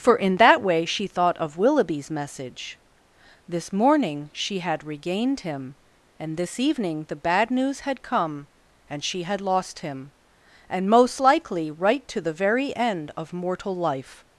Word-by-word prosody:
For 240 -2 +7
in 190 -1 +1
that 270 - +9
way 165 -3 +2
she 195 +4 -1
thought 175 -2 +1
of 165 0 -6
Willoughby's 200 - +2
message. 145 -4 -9 0.7
This 170 -1 -6
morning 205 - +2
she 200 - -3
had 160 -4 -3
regained 180 - -3
him, 140 -5 -9 0.4
and 155 +1 -8
this 175 +5 -5
evening 225 - -1
the 165 +2 -9
bad 180 - +1
news 265 +2 -1
had 275 -3 -5
come 150 -4 -3 0.4
and 145 +1 -9
she 185 +3 -2
had 200 +3 -4
lost 185 -2 -2
him, 140 -2 -10 0.6
and 185 +2 -2
most 245 +4 +6
likely 260 - +3
right 205 - 0
to 215 - -5
the 165 -1 -3
very 210 - 0
end 195 -11 -2
of 160 +2 -10
mortal 180 +2 -5
life. 150 -7 -5
180 Hz, 165 wpm, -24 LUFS, 155-225 Hz, 0.7 s, that